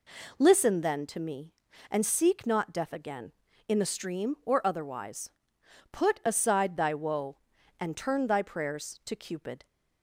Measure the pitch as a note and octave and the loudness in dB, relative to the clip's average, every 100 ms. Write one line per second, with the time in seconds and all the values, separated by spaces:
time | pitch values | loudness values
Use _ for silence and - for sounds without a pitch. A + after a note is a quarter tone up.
0 | - - - - D4 F#4+ B3 F3+ D#3+ C#3+ | -20 -18 -18 4 6 8 6 2 0 -2
1 | D3 F3 D#3+ C#3 D#3+ _ _ - - G#3 | -4 -8 -8 -8 -14 _ _ -20 -4 -2
2 | G#3+ - E4+ F#4+ A#3+ A3 - E3+ D#3+ E3 | 0 4 2 2 0 0 0 -4 -6 -8
3 | D3 C3+ D3 _ _ _ - G#3+ F#3+ - | -10 -10 -12 _ _ _ 0 2 2 -2
4 | F#3 F3+ G#3+ D4 - B3+ G3 E3 C#3+ B2 | -4 -2 -2 -4 0 2 2 -2 -6 -8
5 | G2+ - - _ _ _ _ - _ - | -8 -10 -14 _ _ _ _ -20 _ 0
6 | F#4 G#4 A3+ - A#3 G3 G3 F3 D#3 D3+ | 0 2 0 0 2 2 2 0 0 0
7 | D#3 D3+ C#3 - _ _ _ _ F3 D#3 | -2 -4 -4 -12 _ _ _ _ -8 -4
8 | - C#4 B3+ G3+ G3 E3+ D3 D3 - - | -2 0 2 0 0 -4 -4 -6 -10 -14
9 | - A3 - D#3+ C3 B2+ - _ _ _ | -10 -10 -8 -10 -10 -14 -18 _ _ _